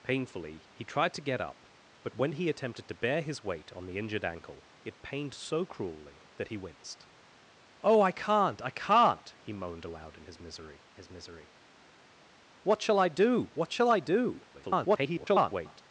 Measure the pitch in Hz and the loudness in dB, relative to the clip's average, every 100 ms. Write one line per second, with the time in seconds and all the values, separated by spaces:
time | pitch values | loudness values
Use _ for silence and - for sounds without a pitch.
0 | - 131 123 92 78 80 - - - 143 | -2 -2 -2 -8 -12 -14 -18 -16 -6 0
1 | 165 - 143 123 80 - - - - - | 0 -2 -4 -4 -4 -10 -20 -20 -20 -12
2 | - 104 139 151 175 143 127 110 - 104 | -10 -2 -2 0 -2 -2 -6 -10 -12 -4
3 | 117 156 151 139 101 85 - 92 92 92 | 0 0 -4 -8 -6 -6 -8 -12 -8 -6
4 | 107 107 90 82 - 71 - - - - | -4 -4 -4 -8 -14 -18 -20 -14 -14 -14
5 | - 139 143 - - 139 185 - 95 78 | -10 -8 -8 -10 -6 -4 -4 -6 -8 -8
6 | 76 - - - 123 107 92 78 - - | -16 -20 -20 -10 -8 -8 -10 -14 -18 -18
7 | - - - - - - - - 202 220 | -20 -20 -20 -20 -20 -20 -20 0 6 6
8 | 190 - - 214 185 101 123 - - 220 | 6 2 2 4 4 0 -8 -6 4 8
9 | 214 92 - - - 101 90 85 85 82 | 8 4 -6 -16 -12 -8 -8 -8 -10 -12
10 | 80 80 78 85 85 - 80 71 - - | -14 -18 -20 -16 -16 -14 -16 -20 -20 -20
11 | 90 90 87 82 73 - - - - - | -18 -16 -16 -18 -20 -20 -20 -20 -20 -20
12 | - - - - - - 180 208 - 202 | -20 -20 -20 -20 -20 -4 0 2 4 4
13 | 185 151 220 240 - - 160 - 240 214 | 4 4 4 4 0 -4 -4 2 4 4
14 | 139 202 233 - - - - 185 135 208 | 4 2 2 -4 -14 -14 -2 0 2 2
15 | 143 170 - 202 107 95 80 - - | 2 -2 2 4 4 0 -6 -16 -20